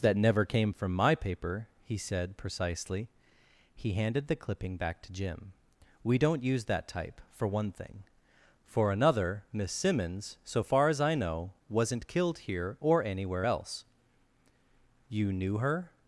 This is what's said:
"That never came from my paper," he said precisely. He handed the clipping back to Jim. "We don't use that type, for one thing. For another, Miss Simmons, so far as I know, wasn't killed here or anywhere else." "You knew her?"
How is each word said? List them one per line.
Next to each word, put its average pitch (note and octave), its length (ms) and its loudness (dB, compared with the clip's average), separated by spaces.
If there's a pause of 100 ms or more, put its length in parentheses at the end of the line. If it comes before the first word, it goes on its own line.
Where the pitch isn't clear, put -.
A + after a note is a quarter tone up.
"That G#2 160 6
never G#2+ 280 6
came G#2+ 280 2
from F#2+ 200 -2
my A#2 220 4
paper," F#2+ 520 -6 (160)
he A2 140 -4
said F#2+ 400 -4
precisely. F#2+ 680 -4 (680)
He G#2+ 180 -4
handed A2+ 340 0
the D#3+ 80 2
clipping F#2 420 -6
back E2+ 260 -4
to - 100 -16
Jim. F#2 400 -6 (500)
"We A#2+ 140 2
don't D3+ 260 2
use B2+ 220 0
that F2 220 -2
type, - 340 -8 (100)
for - 160 -4
one G#2 240 -2
thing. - 320 -14 (640)
For G#2+ 240 2
another, G#2 600 2
Miss G#2 180 -2
Simmons, G2+ 720 -2
so - 200 -2
far C#3 260 4
as D3 100 0
I D3+ 160 2
know, F2 380 -2 (160)
wasn't A2+ 380 0
killed F3 320 0
here F#2 400 -4
or D#3+ 240 4
anywhere F#2+ 440 -2
else." - 400 -2 (1200)
"You G#2+ 240 0
knew F#2+ 260 0
her?" D#3+ 320 -2 (160)